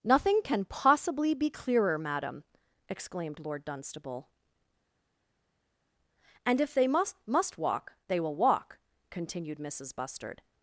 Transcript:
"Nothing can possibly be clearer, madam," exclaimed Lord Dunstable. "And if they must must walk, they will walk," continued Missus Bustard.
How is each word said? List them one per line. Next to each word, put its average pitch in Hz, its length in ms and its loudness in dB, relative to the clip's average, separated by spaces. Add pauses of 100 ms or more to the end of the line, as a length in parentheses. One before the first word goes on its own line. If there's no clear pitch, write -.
"Nothing 339 380 6
can 202 240 -2
possibly 302 680 2
be 294 160 -2
clearer, 208 480 2
madam," 143 440 -4 (460)
exclaimed 170 500 -8
Lord 147 240 -8
Dunstable. 135 680 -10 (2250)
"And 247 160 2
if 294 100 0
they 254 160 4
must 320 280 2 (100)
must 277 320 0
walk, 131 340 -2 (140)
they 180 140 0
will 151 160 -2
walk," 208 420 2 (300)
continued 165 500 -8
Missus 139 320 -10
Bustard. 117 520 -10 (200)